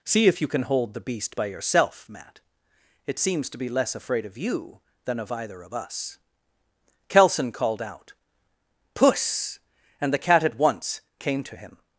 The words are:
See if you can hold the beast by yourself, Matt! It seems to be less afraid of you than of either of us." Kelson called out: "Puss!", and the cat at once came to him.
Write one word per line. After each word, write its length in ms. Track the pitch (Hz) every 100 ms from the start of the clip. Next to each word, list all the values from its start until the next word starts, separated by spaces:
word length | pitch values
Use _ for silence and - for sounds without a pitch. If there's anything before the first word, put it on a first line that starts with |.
See 220 | - 214 214
if 140 | 170
you 60 | 143
can 160 | 135
hold 300 | - 135 117
the 80 | 107
beast 360 | 131 117 - -
by 100 | 104
yourself, 600 | 90 - 175 135 - -
Matt! 320 | 101 - - _ _ _ _ _ _ -
It 120 | 135
seems 320 | 190 175 135
to 80 | 123
be 100 | 123
less 260 | 123 120 113
afraid 280 | - 123
of 140 | 104 101
you 420 | 208 180 - - _ _
than 160 | - 120
of 120 | 104
either 300 | 117 110 92
of 120 | 87
us." 440 | 117 90 - - - _ _ _ _ _ _ _ _ _
Kelson 440 | 196 185 - 127
called 300 | - 120 110
out: 320 | 107 - - - _ _ _ _ _ _ _
"Puss!", 640 | - 277 - - - - - _ _ _ _
and 140 | 143
the 40 | 135
cat 260 | - 170
at 120 | 147 117
once 460 | 147 98 - - _ _
came 260 | - 139
to 120 | - -
him. 240 | 101 - _